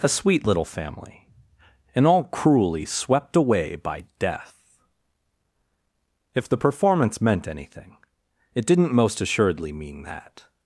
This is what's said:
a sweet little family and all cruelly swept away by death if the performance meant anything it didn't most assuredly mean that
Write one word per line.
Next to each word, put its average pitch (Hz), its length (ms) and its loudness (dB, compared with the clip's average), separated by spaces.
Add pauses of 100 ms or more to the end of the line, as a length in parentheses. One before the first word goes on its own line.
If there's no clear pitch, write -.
a 143 60 2
sweet 180 380 0
little 85 180 0
family - 600 -14 (640)
and 131 140 4
all 175 160 4
cruelly 95 640 2
swept - 500 -2
away 104 400 2
by 78 300 -8 (120)
death - 640 -8 (1500)
if - 160 -4
the 127 80 2
performance 147 640 0
meant 113 260 0
anything 76 500 -16 (580)
it 117 100 -4
didn't 175 280 2
most 117 280 2
assuredly 90 500 -2
mean 73 320 -14
that - 420 -16 (200)